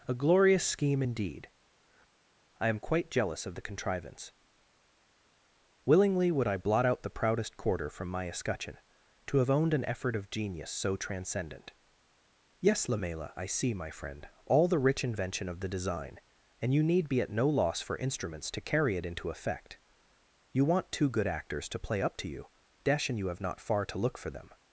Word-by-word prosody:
a 125 Hz, -, 0 dB
glorious 180 Hz, +8 st, +6 dB
scheme 140 Hz, -2 st, +2 dB
indeed! 115 Hz, -7 st, -4 dB, 1.1 s
I 115 Hz, -, +2 dB
am 110 Hz, -1 st, +1 dB
quite 165 Hz, +7 st, 0 dB
jealous 125 Hz, -3 st, 0 dB
of 95 Hz, -, -7 dB
the -, -, -10 dB
contrivance. 95 Hz, -3 st, -6 dB, 1.5 s
Willingly 180 Hz, +3 st, +6 dB
would 130 Hz, -7 st, +2 dB
I 100 Hz, -, +1 dB
blot 105 Hz, +6 st, +3 dB
out 125 Hz, -, +2 dB
the -, -, -6 dB
proudest 110 Hz, 0 st, -1 dB
quarter -, -, -1 dB
from 90 Hz, -, -8 dB
my 90 Hz, 0 st, -4 dB
escutcheon, 85 Hz, -, -5 dB, 0.5 s
to 140 Hz, -, +2 dB
have 130 Hz, 0 st, +3 dB
owned 155 Hz, +3 st, +4 dB
an 130 Hz, -5 st, +1 dB
effort 120 Hz, 0 st, -2 dB
of 100 Hz, -2 st, -7 dB
genius 100 Hz, -9 st, -5 dB
so 95 Hz, -1 st, -1 dB
transcendent 95 Hz, -3 st, -6 dB, 0.9 s
Yes, 210 Hz, +2 st, +4 dB
Lamela, 85 Hz, -7 st, -3 dB
I 90 Hz, -, -6 dB
see, 120 Hz, +5 st, 0 dB
my 80 Hz, -5 st, -7 dB
friend, 70 Hz, -1 st, -11 dB, 0.2 s
all 155 Hz, +8 st, +6 dB
the 175 Hz, -2 st, +3 dB
rich 135 Hz, 0 st, +3 dB
invention 95 Hz, -5 st, -3 dB
of 90 Hz, 0 st, -9 dB
the 95 Hz, -, -4 dB
design, 95 Hz, 0 st, -5 dB, 0.4 s
and 120 Hz, +3 st, +1 dB
you 150 Hz, +2 st, +5 dB
need 170 Hz, -1 st, +3 dB
be 130 Hz, -2 st, +3 dB
at -, -, -1 dB
no 110 Hz, +6 st, +1 dB
loss 135 Hz, -, +2 dB
for -, -, -5 dB
instruments 130 Hz, -, -4 dB
to -, -, -6 dB
carry 150 Hz, -10 st, +2 dB
it 90 Hz, -, -4 dB
into 85 Hz, -1 st, -6 dB
effect -, -, -6 dB, 0.7 s
You 135 Hz, +2 st, +3 dB
want 175 Hz, +4 st, +2 dB
two 145 Hz, -3 st, +2 dB
good 110 Hz, -4 st, 0 dB
actors 95 Hz, -, -4 dB
to -, -, -5 dB
play -, -, -3 dB
up -, -, -1 dB
to -, -, -6 dB
you; -, -, -10 dB, 0.4 s
dash 145 Hz, 0 st, +2 dB
and 120 Hz, -, -2 dB
you 95 Hz, -, -3 dB
have 90 Hz, +1 st, -5 dB
not 90 Hz, -2 st, -4 dB
far 105 Hz, -2 st, 0 dB
to -, -, -7 dB
look -, -, 0 dB
for -, -, -8 dB
them. -, -, -14 dB
115 Hz, 190 wpm, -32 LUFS, 95-140 Hz, 1.5 s, glorious